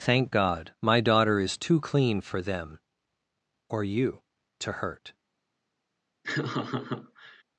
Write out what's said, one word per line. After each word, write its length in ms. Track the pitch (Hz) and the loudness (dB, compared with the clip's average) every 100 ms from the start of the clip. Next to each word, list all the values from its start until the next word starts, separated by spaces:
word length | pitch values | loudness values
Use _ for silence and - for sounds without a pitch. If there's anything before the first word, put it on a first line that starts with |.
Thank 300 | - 123 123 | 2 2 2
God, 420 | 107 95 82 82 _ | 2 2 0 -8 _
my 220 | 113 117 | 4 4
daughter 380 | 117 110 107 104 | 6 4 4 2
is 180 | 95 - | 0 -4
too 240 | - 165 | 0 0
clean 420 | - 143 127 101 | 2 0 2 0
for 200 | - 98 | -2 -6
them 400 | 92 92 80 76 _ _ _ _ _ _ _ _ _ | -4 -4 -6 -14 _ _ _ _ _ _ _ _ _
or 160 | 107 | -4
you 380 | 101 104 127 - _ _ _ _ | -2 0 -2 -4 _ _ _ _
to 140 | - | -8
hurt. 420 | - 92 - - _ _ _ _ _ _ _ _ _ _ _ - - 123 131 110 120 - 110 - _ - - _ | -6 -8 -8 -20 _ _ _ _ _ _ _ _ _ _ _ -6 -4 -4 -6 -6 -8 -6 -10 -10 _ -20 -20 _